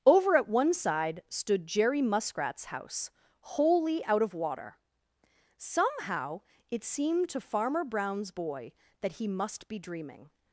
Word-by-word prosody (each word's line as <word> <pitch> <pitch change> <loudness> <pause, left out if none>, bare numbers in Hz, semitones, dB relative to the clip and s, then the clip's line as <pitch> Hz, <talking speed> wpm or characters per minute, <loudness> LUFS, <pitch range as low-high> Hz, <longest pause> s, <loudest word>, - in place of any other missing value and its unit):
Over 375 +5 +9
at 260 -8 +5
one 260 +10 +5
side 160 - -1
stood 195 -6 0
Jerry 230 - +3
Muskrat's 215 -4 0
house, - - -6 0.3
wholly 320 +1 +3
out 215 0 +4
of 215 -4 -2
water. 165 -2 -5 0.8
Somehow, 370 +8 -1 0.3
it 235 -3 -4
seemed 330 +5 +1
to 270 - -4
Farmer 250 +10 0
Brown's 200 - -3
boy 165 -7 -7 0.3
that 195 - -2
he 225 - -5
must 200 +2 -4
be 215 -1 -8
dreaming. 165 -5 -11
220 Hz, 135 wpm, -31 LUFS, 190-300 Hz, 0.8 s, Over